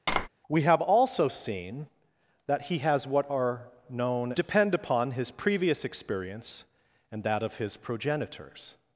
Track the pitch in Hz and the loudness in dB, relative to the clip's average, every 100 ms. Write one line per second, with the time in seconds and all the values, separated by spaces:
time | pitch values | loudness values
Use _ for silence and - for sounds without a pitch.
0 | - - - _ - 156 147 160 165 214 | 0 0 -2 _ 0 2 6 4 6 4
1 | 254 - 143 - - 98 90 127 151 _ | 4 2 0 0 -6 -6 -6 -10 -12 _
2 | _ _ _ _ - 139 - 170 151 143 | _ _ _ _ -2 -2 0 -2 2 0
3 | 135 139 143 139 123 123 113 - - 123 | 2 0 2 0 0 -2 -10 -20 -10 -2
4 | 123 123 120 123 - 208 208 170 - 123 | 0 0 0 -2 2 2 4 0 2 2
5 | 127 127 123 - 202 202 180 147 127 - | 2 -2 -6 -2 0 2 2 0 -4 -8
6 | - 98 92 107 - - - _ _ _ | -4 -4 -4 -8 -12 -14 -16 _ _ _
7 | _ 110 107 107 110 - 107 - - 117 | _ -4 0 0 0 -2 -6 -6 -6 -4
8 | 139 151 113 - 71 - - - _ | -2 -2 -4 -8 -16 -16 -18 -18 _